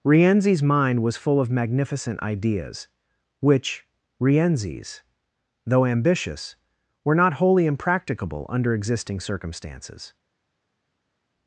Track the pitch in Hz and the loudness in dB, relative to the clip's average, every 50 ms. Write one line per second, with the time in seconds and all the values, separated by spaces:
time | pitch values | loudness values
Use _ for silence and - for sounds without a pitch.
0 | _ 135 151 160 175 185 196 208 190 202 190 156 143 143 143 143 139 127 123 120 | _ 6 6 6 6 6 4 4 4 2 2 4 4 2 4 4 2 2 2 2
1 | 113 117 117 - - 151 143 143 131 117 123 123 120 113 123 135 139 - 147 135 | 0 0 -2 -2 -2 0 2 2 2 0 0 -2 -2 0 0 -2 -2 -2 -6 -8
2 | - 123 104 - - 107 107 98 101 113 107 92 71 64 52 - - _ _ _ | -6 -8 -6 -6 -6 -6 -4 -2 -2 -2 -2 -2 -6 -8 -12 -16 -18 _ _ _
3 | _ _ _ _ _ _ _ _ - 143 143 131 - - - - _ _ _ _ | _ _ _ _ _ _ _ _ 2 2 2 2 0 -6 -10 -10 _ _ _ _
4 | _ _ _ _ 123 135 143 151 165 180 165 123 101 87 67 55 53 - - - | _ _ _ _ 2 2 4 4 4 2 0 0 -2 -6 -8 -10 -14 -16 -18 -20
5 | _ _ _ _ _ _ _ _ _ _ _ _ _ 117 123 131 131 127 120 117 | _ _ _ _ _ _ _ _ _ _ _ _ _ 0 2 2 2 2 0 2
6 | 117 165 180 - - 90 76 73 - - - _ _ _ _ _ _ _ _ _ | 2 2 0 0 -2 -8 -10 -10 -14 -18 -20 _ _ _ _ _ _ _ _ _
7 | _ 147 156 170 180 185 143 127 180 185 190 185 170 156 143 135 - 180 175 185 | _ 0 2 4 2 2 2 2 2 4 4 4 2 0 -2 -2 -2 -2 -2 -2
8 | _ - 127 - 101 82 76 76 71 - 110 123 120 120 117 107 98 110 120 110 | _ -6 -6 -6 -6 -8 -6 -8 -8 -4 -4 -2 0 0 0 0 -2 -2 -4 -4
9 | - - 101 92 - - 104 90 - 85 82 - - 78 69 64 - - - - | -4 -6 -8 -8 -6 -6 -8 -6 -6 -10 -10 -10 -14 -14 -14 -16 -16 -18 -18 -18
10 | - - _ _ _ _ _ _ _ _ _ _ _ _ _ _ _ _ _ _ | -20 -20 _ _ _ _ _ _ _ _ _ _ _ _ _ _ _ _ _ _
11 | _ _ _ _ _ _ _ _ _ | _ _ _ _ _ _ _ _ _